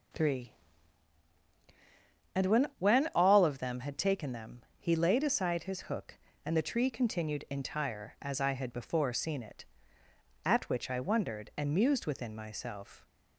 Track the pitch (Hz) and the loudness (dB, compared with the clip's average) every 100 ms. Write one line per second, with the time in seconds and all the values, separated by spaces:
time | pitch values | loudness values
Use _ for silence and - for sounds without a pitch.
0 | _ - 156 131 120 _ _ _ _ _ | _ -2 0 0 -8 _ _ _ _ _
1 | _ _ _ _ _ _ - _ - - | _ _ _ _ _ _ -20 _ -20 -20
2 | _ _ _ 190 185 226 277 _ 196 247 | _ _ _ 0 4 4 4 _ 4 4
3 | 311 - 185 202 165 139 127 123 131 - | 2 4 8 8 6 2 -4 -4 -6 -2
4 | 196 196 143 120 110 120 - _ - 165 | 0 0 -2 -6 -8 -14 -20 _ -2 2
5 | 165 240 285 - 180 175 - 190 - 104 | 2 2 0 -2 -2 -2 -4 -8 -6 -8
6 | - - _ _ - 165 156 233 254 - | -8 -20 _ _ 0 0 0 0 -2 0
7 | 240 - 156 147 - 139 131 151 139 107 | -2 0 -2 -4 -4 -6 -4 -4 -4 -6
8 | 107 - 143 135 139 131 127 120 - 165 | -12 -10 -6 -2 -2 -2 -4 -6 -2 0
9 | 135 120 165 147 110 - - - - - | 0 -2 -4 -4 -6 -14 -20 -20 -20 -20
10 | - _ _ _ 156 233 - 127 - 127 | -20 _ _ _ 0 0 0 -4 -2 -4
11 | 143 226 143 107 107 - 143 156 254 269 | 0 0 0 -6 -8 -4 0 2 2 2
12 | - 135 117 110 107 104 120 101 101 - | -2 -4 -6 -8 -10 -8 -8 -10 -12 -18
13 | _ _ _ | _ _ _